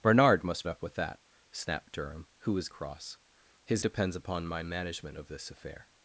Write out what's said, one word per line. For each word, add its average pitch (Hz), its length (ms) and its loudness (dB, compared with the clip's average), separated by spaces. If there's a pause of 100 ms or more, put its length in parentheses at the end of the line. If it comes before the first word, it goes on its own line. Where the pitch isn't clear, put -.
"Bernard 113 420 8
must 87 240 -2
up 80 140 -6
with - 160 -6
that," 80 240 -4 (320)
snapped - 420 -8
Durham, 76 340 -8 (120)
who 110 140 0
was 92 160 -2
cross. - 480 -12 (480)
"His 110 200 0
depends 95 340 0
upon 87 320 -6
my 82 160 -4
management 85 540 -6
of 73 100 -14
this - 220 -12
affair. - 400 -16 (160)